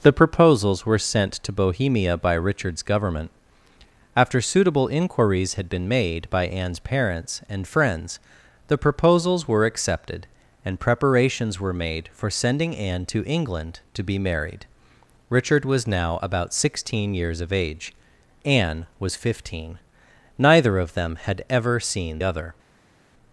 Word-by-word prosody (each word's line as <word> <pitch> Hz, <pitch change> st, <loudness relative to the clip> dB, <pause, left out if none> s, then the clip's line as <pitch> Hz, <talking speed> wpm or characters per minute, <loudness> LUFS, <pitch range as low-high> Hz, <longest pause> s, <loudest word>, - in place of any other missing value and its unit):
The 145 Hz, -, +10 dB
proposals 140 Hz, -, +5 dB
were 110 Hz, -1 st, +2 dB
sent 100 Hz, -1 st, 0 dB
to -, -, -7 dB
Bohemia 95 Hz, -1 st, +1 dB
by 85 Hz, +1 st, +1 dB
Richard's 90 Hz, 0 st, -3 dB
government. 95 Hz, -7 st, -2 dB, 0.9 s
After 125 Hz, +1 st, +4 dB
suitable 155 Hz, -, +3 dB
inquiries 110 Hz, -, +1 dB
had 95 Hz, -2 st, -7 dB
been 90 Hz, 0 st, -4 dB
made 100 Hz, -9 st, -1 dB
by 90 Hz, -1 st, +1 dB
Anne's 90 Hz, -1 st, -6 dB
parents 110 Hz, -11 st, -3 dB
and 95 Hz, -3 st, -8 dB
friends, 90 Hz, -, 0 dB, 0.5 s
the 150 Hz, -, +1 dB
proposals 170 Hz, +3 st, +3 dB
were 110 Hz, -1 st, +3 dB
accepted, 110 Hz, 0 st, -3 dB, 0.4 s
and 95 Hz, -1 st, -5 dB
preparations 120 Hz, -4 st, +2 dB
were 95 Hz, -2 st, -3 dB
made 85 Hz, 0 st, -5 dB
for 105 Hz, -, -5 dB
sending 145 Hz, -, 0 dB
Anne 90 Hz, -3 st, -5 dB
to 105 Hz, +4 st, -3 dB
England 90 Hz, -, -4 dB
to -, -, -5 dB
be 100 Hz, 0 st, -3 dB
married. 90 Hz, -5 st, -4 dB, 0.6 s
Richard 130 Hz, +4 st, +3 dB
was 135 Hz, -3 st, 0 dB
now 85 Hz, -4 st, -1 dB
about 85 Hz, -2 st, -3 dB
sixteen 110 Hz, -8 st, -1 dB
years 85 Hz, -2 st, -4 dB
of 85 Hz, +2 st, -6 dB
age. 85 Hz, -5 st, -3 dB, 0.5 s
Anne 90 Hz, -, +2 dB
was 95 Hz, -2 st, -3 dB
fifteen. 85 Hz, -6 st, -7 dB, 0.6 s
Neither 135 Hz, -, +7 dB
of 85 Hz, -2 st, -5 dB
them 85 Hz, -2 st, -4 dB
had 100 Hz, -3 st, -4 dB
ever 120 Hz, -1 st, +1 dB
seen 85 Hz, -7 st, -4 dB
other. 85 Hz, -5 st, -4 dB
100 Hz, 140 wpm, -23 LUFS, 90-125 Hz, 0.9 s, The